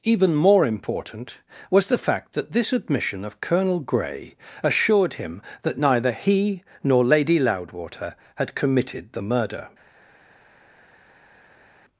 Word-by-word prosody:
Even 190 -7 +3
more 190 +6 +6
important 110 -5 -6 0.3
was 195 0 +5
the 245 +4 +1
fact - - -3
that - - -5
this 235 +1 +1
admission 135 - -2
of 105 0 -11
Colonel 180 +1 +1
Grey 145 - -4 0.3
assured 200 -5 +3
him 85 +6 -10 0.2
that - - -3
neither 130 -4 +2
he 195 - 0 0.2
nor 125 -3 +4
Lady 155 +5 +4
Loudwater 90 - -4 0.2
had - - -4
committed 125 -7 -1
the - - -6
murder. 110 +1 -3
145 Hz, 120 wpm, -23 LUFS, 115-190 Hz, 0.3 s, more